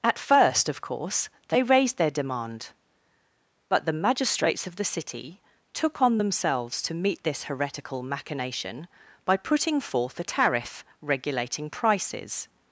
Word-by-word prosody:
At -, -, +3 dB
first, 280 Hz, 0 st, +6 dB
of -, -, -4 dB
course, -, -, -2 dB, 0.2 s
they -, -, +4 dB
raised 260 Hz, 0 st, +5 dB
their 165 Hz, -3 st, +3 dB
demand: 125 Hz, -6 st, -5 dB, 1.0 s
but -, -, +2 dB
the 160 Hz, -, +1 dB
magistrates 250 Hz, -, +1 dB
of 180 Hz, -1 st, -11 dB
the 205 Hz, -, -2 dB
city 160 Hz, -, -6 dB, 0.3 s
took 315 Hz, -2 st, -2 dB
on 245 Hz, -3 st, +6 dB
themselves 135 Hz, -, 0 dB
to 165 Hz, -, -2 dB
meet 185 Hz, +2 st, -1 dB
this 155 Hz, -3 st, -3 dB
heretical 140 Hz, -2 st, -5 dB
machination 130 Hz, +1 st, -6 dB, 0.4 s
by 190 Hz, -, +5 dB
putting 300 Hz, -, +1 dB
forth 125 Hz, -, -3 dB
a -, -, -3 dB
tariff 120 Hz, -10 st, 0 dB, 0.2 s
regulating 140 Hz, 0 st, -2 dB
prices. 210 Hz, +3 st, -1 dB
155 Hz, 135 wpm, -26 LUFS, 130-210 Hz, 1.0 s, first